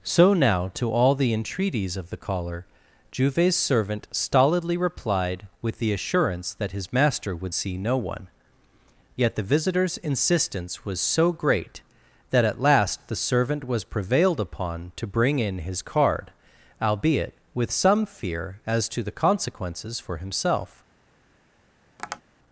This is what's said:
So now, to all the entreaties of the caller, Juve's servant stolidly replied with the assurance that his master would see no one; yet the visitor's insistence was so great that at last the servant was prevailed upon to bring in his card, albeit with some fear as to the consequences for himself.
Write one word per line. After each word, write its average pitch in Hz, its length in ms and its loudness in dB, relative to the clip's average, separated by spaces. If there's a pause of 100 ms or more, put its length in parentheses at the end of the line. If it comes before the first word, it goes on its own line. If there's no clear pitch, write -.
So 185 300 6
now, 98 420 2
to 120 140 -2
all 120 240 4
the 135 200 0
entreaties 110 600 -2
of 90 140 -6
the - 80 -6
caller, 87 480 -6 (460)
Juve's 165 440 2
servant 107 560 0
stolidly 165 640 2
replied 98 680 -2 (180)
with 113 160 -4
the 110 160 0
assurance 98 640 -2
that 101 160 -4
his 98 200 -6
master 127 440 0
would 87 200 -6
see 92 240 -4
no 107 200 0
one; 95 320 -6 (880)
yet 117 180 2
the 107 80 -2
visitor's 160 560 0
insistence 135 840 -2
was 95 160 -4
so 170 320 2
great 135 500 0 (480)
that 123 140 4
at 104 160 0
last 123 480 2
the 110 80 -4
servant 131 480 0
was 120 180 -2
prevailed 131 560 0
upon 87 560 -6
to - 100 -6
bring 120 360 2
in 98 180 -2
his 90 240 -6
card, - 480 0 (500)
albeit 107 540 0 (180)
with 120 200 -2
some 208 340 4
fear 87 640 -8
as 113 220 0
to 120 120 -4
the 101 80 -4
consequences 117 880 -4
for 87 220 -8
himself. 98 580 -4 (1800)